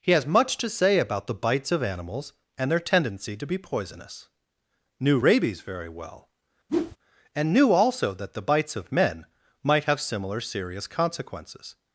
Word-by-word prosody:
He 180 - +4
has 155 -6 +4
much 225 - +4
to 230 - -2
say 200 -3 +4
about 100 - -1
the - - -5
bites 135 - 0
of 175 - +1
animals 100 +10 -6 0.2
and 130 +2 -1
their 170 - +3
tendency 120 - 0
to 130 - -8
be 180 +5 -3
poisonous, 100 - -9 0.7
knew 140 0 +4
rabies 120 - +4
very 90 -3 -9
well, 80 -1 -15 1.1
and 155 +4 0
knew 275 +1 +7
also 255 - +3
that 100 +1 -11
the 110 - -7
bites 150 +5 +1
of 105 - -9
men 80 0 +1 0.4
might 150 +1 +4
have 145 -2 +1
similar 110 -6 -4
serious 100 -4 -6
consequences. 170 -1 -5
135 Hz, 165 wpm, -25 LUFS, -, 1.1 s, knew